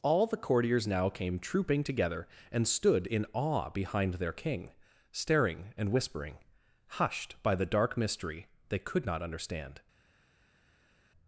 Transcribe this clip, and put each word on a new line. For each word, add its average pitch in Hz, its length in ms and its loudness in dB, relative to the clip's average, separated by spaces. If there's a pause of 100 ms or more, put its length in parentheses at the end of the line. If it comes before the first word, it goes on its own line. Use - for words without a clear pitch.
All 170 220 4
the 220 120 -2
courtiers 120 500 4
now 95 220 2
came 90 280 -2
trooping 147 460 0
together 87 440 -2 (240)
and 117 160 2
stood 120 380 4
in 107 280 0
awe 120 360 -2
behind 95 440 0
their 85 180 -2
King, 117 400 -6 (400)
staring 101 640 0
and 101 160 0
whispering, 76 460 -2 (500)
hushed - 560 -4
by 104 100 4
the 92 120 0
dark 107 320 0
mystery 95 500 -4 (220)
they 101 100 0
could - 260 -4
not 82 160 -2
understand. 78 600 -8 (1500)